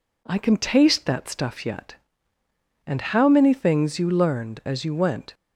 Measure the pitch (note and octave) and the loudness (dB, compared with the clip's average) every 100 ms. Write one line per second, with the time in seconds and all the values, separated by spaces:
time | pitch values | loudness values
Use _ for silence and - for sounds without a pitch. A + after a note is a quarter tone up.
0 | _ _ - F#3+ - G#3+ - C4 D4+ - | _ _ -8 -4 0 0 2 4 4 2
1 | - B2+ - - B2+ - A#2+ F#2+ - - | -4 -6 -8 -8 -8 -6 -8 -8 -14 -20
2 | _ _ _ _ _ _ _ _ - C3+ | _ _ _ _ _ _ _ _ -8 -8
3 | - A3 C#4 C#4+ C#4 C4 F3 D3+ D3+ D3+ | -2 2 4 6 4 4 2 2 0 -2
4 | F3 F3+ F3 B2+ A2+ A2 - C3+ D#3+ D3+ | -2 2 0 -2 -8 -10 -8 -6 -6 -2
5 | F3+ A#2 - _ _ | -2 -4 -12 _ _